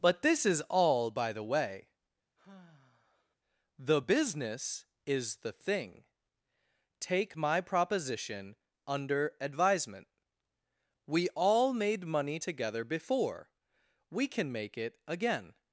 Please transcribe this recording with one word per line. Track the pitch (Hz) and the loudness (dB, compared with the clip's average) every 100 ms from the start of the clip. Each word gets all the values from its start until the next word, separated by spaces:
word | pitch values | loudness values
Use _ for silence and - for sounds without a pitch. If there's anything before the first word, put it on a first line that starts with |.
"But | 175 175 | 4 4
this | 302 330 | 2 4
is | 214 156 | 2 0
all | - 185 170 127 117 | 0 4 4 4 0
by | 110 117 | -2 -4
the | 107 | -4
way. | 107 147 120 98 - _ _ _ _ _ 190 190 175 151 131 120 _ _ _ _ _ _ _ - | -2 -2 -2 -6 -16 _ _ _ _ _ -20 -20 -20 -20 _ _ _ _ _ _ _ _ _ -8
The | 131 151 | 2 2
business | - 254 285 151 117 117 - - _ _ - | 4 2 2 -2 -6 -6 -8 -10 _ _ -2
is | 135 113 - | -2 -2 -8
the | 113 | -10
thing. | - - 202 104 - _ _ _ _ _ _ _ _ _ _ | -8 -4 -4 -4 -16 _ _ _ _ _ _ _ _ _ _
Take | - 185 208 | -2 0 0
my | 165 151 170 | -2 0 0
proposition | 185 180 175 202 135 113 - 101 98 - _ _ - | 2 0 2 0 -2 -6 -6 -8 -10 -18 _ _ -6
under | 139 139 143 147 _ | -4 0 0 0 _
advisement. | 143 147 185 190 - 95 - _ _ _ _ _ _ _ _ _ - | -8 0 2 2 -2 -10 -20 _ _ _ _ _ _ _ _ _ -2
We | 160 175 | 0 0
all | - 190 220 262 | 2 4 6 4
made | 240 208 214 | 2 0 0
money | 175 156 143 160 | 0 0 0 -4
together | - 139 113 113 | -6 -4 -4 -2
before; | 117 160 - 262 147 85 - _ _ _ _ _ _ | -4 -6 0 0 0 -4 -16 _ _ _ _ _ _
we | 185 277 | -4 -2
can | - 151 | -2 -2
make | 117 107 - | -4 -6 -6
it | 113 _ - | -6 _ -8
again. | 170 233 156 85 _ _ | -4 -2 -2 -6 _ _